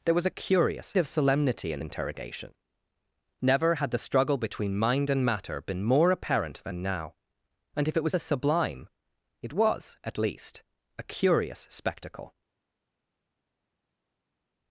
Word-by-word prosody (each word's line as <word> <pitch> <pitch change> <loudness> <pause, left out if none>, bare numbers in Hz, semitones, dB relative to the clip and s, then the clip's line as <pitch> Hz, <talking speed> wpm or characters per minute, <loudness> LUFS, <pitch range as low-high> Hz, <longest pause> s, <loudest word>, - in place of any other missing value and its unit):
There 165 - +4
was 175 +1 +2
a 185 - +2
curious 190 +2 0
of 175 -5 +4
solemnity 135 - +2
in 70 - -7
interrogation. - - -7 0.9
Never 140 +6 +4
had 145 -2 -2
the 120 - +1
struggle 135 +4 +3
between 105 -4 -3
mind 130 +6 +1
and 135 -2 +2
matter 110 -5 -2
been 95 0 -5
more 145 +10 +5
apparent 185 - -1
than 90 -2 -7
now, 90 -5 -4 0.6
and 145 0 0
if 155 - -2
it 165 - +2
was 160 +3 +2
a 180 - +2
sublime, 145 - 0 0.5
it 115 - -9
was, 220 +4 +1
at - - -8
least, - - -3 0.3
a - - -9
curious - - 0
spectacle. - - -4
135 Hz, 140 wpm, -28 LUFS, 110-160 Hz, 0.9 s, more